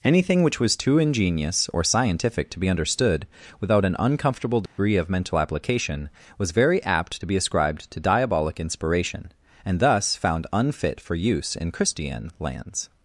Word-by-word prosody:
Anything 180 +5 +5
which 155 -3 +2
was 115 -4 +3
too 135 +3 +2
ingenious 95 - +1
or 85 - -1
scientific 90 +1 +1
to - - -10
be 95 0 0
understood 85 -4 +1 0.3
without 105 -2 +3
an 95 - 0
uncomfortable 130 -2 0
degree 100 +1 -1
of 90 0 0
mental 90 -2 -1
application 75 -1 -2 0.3
was - - -2
very - - +4
apt - - -1
to - - -10
be 100 - 0
ascribed 75 -5 0
to - - -11
diabolic 80 +2 +1
inspiration 80 +1 -3 0.3
and 90 -2 -2
thus - - +4
found 80 0 -2
unfit 125 +8 -1
for - - -6
use 85 0 -1
in 85 +1 -5
"Christian" 80 - -3
lands. 65 -5 -6
90 Hz, 160 wpm, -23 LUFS, 80-120 Hz, 0.3 s, Anything